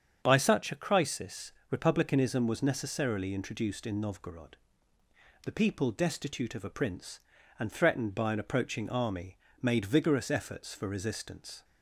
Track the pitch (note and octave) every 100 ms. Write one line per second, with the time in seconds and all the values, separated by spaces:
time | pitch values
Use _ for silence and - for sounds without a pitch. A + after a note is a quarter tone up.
0 | _ _ B2+ C3+ - C3 - - - G3
1 | D3+ - F#2 - - - _ B2+ D#3+ D#3+
2 | - C#3 B2+ C3 A2+ A2 C#3 C3+ C#3 -
3 | C3+ G#2 F#2+ G2 F#2+ A2 A2 - A#2+ G#2
4 | G#2+ F#2+ - E2 D2+ - _ _ _ _
5 | _ _ - _ - - G#3+ - B2+ G#2
6 | E3+ - C#3+ - A#2 A#2 G2+ - B2 F2
7 | - - _ _ _ - A2+ - E3+ -
8 | A2 G2 A2 G#2+ - C3+ A#2 - G#2 B2
9 | A#2 F#2 F#2+ _ _ _ B2 A#2 G2 D3+
10 | E3 C3+ - C#3+ - F#2 - - G2+ G2
11 | G#2 - - F2 - - _ _